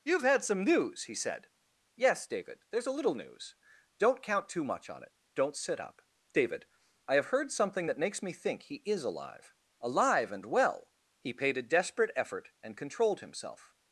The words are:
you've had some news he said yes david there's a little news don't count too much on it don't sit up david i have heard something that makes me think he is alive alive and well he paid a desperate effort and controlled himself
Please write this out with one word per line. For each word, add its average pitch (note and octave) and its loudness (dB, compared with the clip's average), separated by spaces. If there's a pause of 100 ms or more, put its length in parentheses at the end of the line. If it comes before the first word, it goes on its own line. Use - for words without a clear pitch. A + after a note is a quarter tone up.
you've D#4 0
had C4 6
some F#3+ 0
news A3 2
he A#2 -10
said - -6 (440)
yes B3+ 2
david - -8
there's A#3 -2
a C4 -2
little C4+ 0
news C2+ -12 (440)
don't B3 4
count G3+ -2
too E3 -4
much G2+ -4
on B1+ -12
it - -20 (240)
don't C#3+ 2
sit - -4
up - -12 (320)
david A#2 2 (420)
i C3+ 2
have C#3+ 4
heard C#4 0
something F#3+ 0
that D3+ -2
makes G3 -2
me F#3+ -4
think D#3 -4
he - -12
is G3+ 0
alive D#2 -6 (260)
alive C#3 2
and G2 -10
well G#3+ 0 (260)
he A#2+ -6
paid C3+ 0
a B2+ -4
desperate F3+ 2
effort G2 -4 (100)
and A2 -12
controlled F#3+ -2
himself - -14 (180)